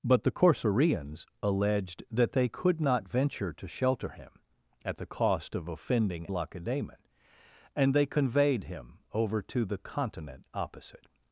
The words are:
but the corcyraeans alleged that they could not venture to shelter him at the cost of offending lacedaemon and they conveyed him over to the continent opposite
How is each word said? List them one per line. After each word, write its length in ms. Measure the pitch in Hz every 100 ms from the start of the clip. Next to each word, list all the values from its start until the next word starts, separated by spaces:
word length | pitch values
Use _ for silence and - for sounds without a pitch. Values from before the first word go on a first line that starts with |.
but 200 | 120 123
the 80 | -
corcyraeans 920 | - 180 151 113 101 165 95 71 78 - _
alleged 600 | 104 98 101 104 95 - -
that 220 | 113 117
they 180 | 131 127
could 320 | - 175 160
not 280 | 147 123 98
venture 440 | 123 139 - 92
to 140 | 78 92
shelter 420 | - 131 131 92
him 300 | - 62 _ _ _ _ _ -
at 120 | -
the 80 | 92
cost 500 | - 113 90 - 90
of 120 | 80
offending 580 | 80 - 120 107 85 85
lacedaemon 680 | 92 82 90 92 139 110 - _ _ _ _ - - - -
and 180 | 139
they 120 | 139 143
conveyed 580 | 151 131 127 143 123
him 340 | 76 85 62 - _
over 300 | 110 110 107
to 220 | - 127
the 140 | 101 98
continent 680 | - - 127 - 76 65 _
opposite 520 | 101 87 - - - _ _ _